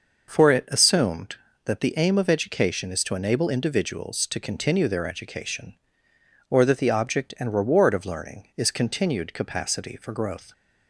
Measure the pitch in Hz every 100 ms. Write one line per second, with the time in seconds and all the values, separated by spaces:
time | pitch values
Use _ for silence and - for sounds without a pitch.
0 | _ _ _ - 156 131 - 135 - 180
1 | 110 82 101 - _ _ - 110 135 -
2 | 170 196 185 156 - - 98 - 92 92
3 | - 95 98 127 170 127 156 127 - -
4 | - - - - - 101 - 185 135 90
5 | 82 - 107 - - - - - _ _
6 | _ _ _ _ _ 135 127 135 120 110
7 | 113 143 127 - 120 104 104 175 165 98
8 | 95 80 - 98 - - 117 - 117 -
9 | 190 110 80 - 110 92 80 - - -
10 | - 113 107 82 - _ _ _